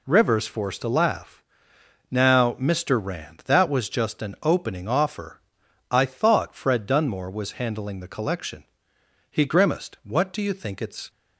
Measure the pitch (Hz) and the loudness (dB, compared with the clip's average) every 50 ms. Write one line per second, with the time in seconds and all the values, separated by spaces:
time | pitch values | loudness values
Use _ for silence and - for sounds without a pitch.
0 | _ - 143 208 220 147 113 107 - - - 113 101 98 - - - 117 120 151 | _ 4 4 4 4 4 2 0 0 -4 -6 -4 -4 -4 -6 -6 -4 -2 0 2
1 | 175 151 92 80 - - - _ _ _ _ _ _ _ _ _ _ _ _ _ | 0 0 -2 -6 -12 -20 -20 _ _ _ _ _ _ _ _ _ _ _ _ _
2 | _ _ 127 127 131 131 131 127 123 120 120 - 127 147 170 - - - 135 117 | _ _ 2 4 6 6 6 6 4 2 0 -2 -2 -2 -2 -2 0 0 0 0
3 | 92 98 92 82 78 - 82 - _ - 135 175 190 151 143 131 110 - - 127 | 0 -4 -8 -8 -12 -16 -20 -18 _ 2 2 2 4 2 0 -2 -2 -2 -2 -2
4 | 113 107 - - 113 101 104 _ - 151 170 180 185 107 95 90 90 101 120 139 | -2 -2 -4 -8 -8 -10 -8 _ 0 2 2 2 0 -4 -6 -6 -4 -2 0 0
5 | 151 - - - 82 80 - _ _ _ _ _ _ _ _ _ _ _ - 127 | 0 -2 -4 -12 -14 -14 -16 _ _ _ _ _ _ _ _ _ _ _ 2 2
6 | 135 135 - - - 220 220 131 87 - _ - - 135 127 117 104 98 131 151 | 2 2 -2 0 4 4 4 4 2 -2 _ -4 0 0 0 0 0 0 0 2
7 | 160 135 98 92 92 95 95 107 104 - - - 123 117 110 110 101 104 98 92 | 2 0 -4 -4 -6 -6 -6 -6 -8 -8 -6 -6 -4 -4 -4 -4 -6 -6 -8 -8
8 | 90 87 - - 110 127 175 170 - - - 76 - _ _ _ _ _ _ _ | -10 -10 -8 -6 -4 -4 -4 -4 -6 -12 -12 -14 -20 _ _ _ _ _ _ _
9 | _ _ _ _ _ _ _ - 147 131 - 175 196 170 95 - - - - _ | _ _ _ _ _ _ _ 0 0 4 4 4 4 4 2 -2 -6 -16 -18 _
10 | _ 101 107 151 190 185 - 208 202 101 95 - - 107 98 - 113 101 - - | _ -2 0 0 0 0 -4 -4 -4 -4 -4 -4 -6 -8 -4 -4 -6 -8 -8 -14
11 | - - _ _ _ _ _ | -16 -16 _ _ _ _ _